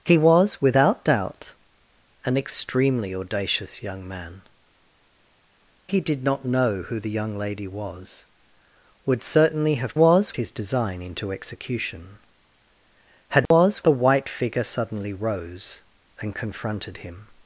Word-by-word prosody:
He 170 -1 +6
was, 165 +5 +5
without 135 0 +4
doubt, - - -1 0.7
an 125 +1 +1
extremely 130 -6 0
audacious 95 +1 -3
young 95 -2 -9
man, 90 -1 -12 1.4
he 195 +1 +1
did 150 -6 -2
not 135 0 0
know 125 -7 0
who 115 +2 -5
the 110 +1 -6
young 105 -1 -4
lady 105 -1 -6
was, 95 -2 -11 0.8
would 130 -3 +1
certainly 155 -1 +3
have 130 +4 -4
was 165 +5 +5
his 120 -3 -4
design 100 -4 -3
into 90 +3 -7
execution, 100 -2 -7 1.1
had - - +4
was 175 +5 +4
the 160 - +6
white 135 +1 +3
figure 125 0 -3
suddenly 105 -3 -4
rose 95 -3 -6 0.4
and 105 -2 -6
confronted 105 0 -6
him. 90 +5 -15
110 Hz, 125 wpm, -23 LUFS, 100-135 Hz, 1.4 s, He